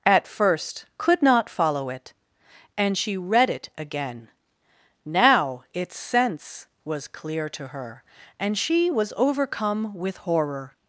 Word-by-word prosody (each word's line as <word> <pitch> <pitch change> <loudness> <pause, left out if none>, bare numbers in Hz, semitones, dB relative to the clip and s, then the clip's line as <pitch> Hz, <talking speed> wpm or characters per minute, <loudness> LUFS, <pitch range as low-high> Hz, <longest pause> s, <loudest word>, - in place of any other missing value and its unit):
At - - +6
first - - 0
could 345 0 +3
not 250 -5 +5
follow 145 -6 0
it, 130 0 -11 0.6
and 200 -1 +1
she 205 0 -1
read 220 +8 +4
it - - -6
again; 140 -7 -7 0.8
now 155 - +5
its 180 0 -6
sense 245 -10 -1 0.2
was 150 -2 -6
clear 155 0 -6
to 145 -2 -10
her, 125 -3 -11 0.4
and 205 +2 -1
she 335 - +2
was 215 -11 -1
overcome 220 -6 0
with 190 +1 -5
horror. 145 -6 -2
180 Hz, 130 wpm, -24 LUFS, 145-220 Hz, 0.8 s, At